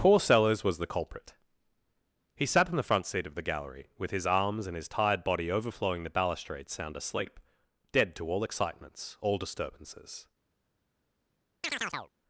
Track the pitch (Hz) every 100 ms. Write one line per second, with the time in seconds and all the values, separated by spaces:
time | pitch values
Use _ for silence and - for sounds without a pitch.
0 | 196 202 - 117 110 110 101 80 85 87
1 | 80 - - _ _ _ _ _ _ _
2 | _ _ _ - 139 175 185 165 - 101
3 | - 98 80 76 82 78 71 65 - _
4 | 92 95 87 95 101 107 95 85 76 -
5 | 107 98 92 87 85 101 117 - 98 87
6 | 82 92 92 82 - 73 71 - 80 76
7 | - 104 98 - _ _ _ _ _ 135
8 | 101 80 82 95 110 - 87 - 71 -
9 | - - 104 101 90 - 76 - 78 -
10 | - - - _ _ _ _ _ _ _
11 | _ _ _ _ _ _ 320 269 214 147
12 | 90 _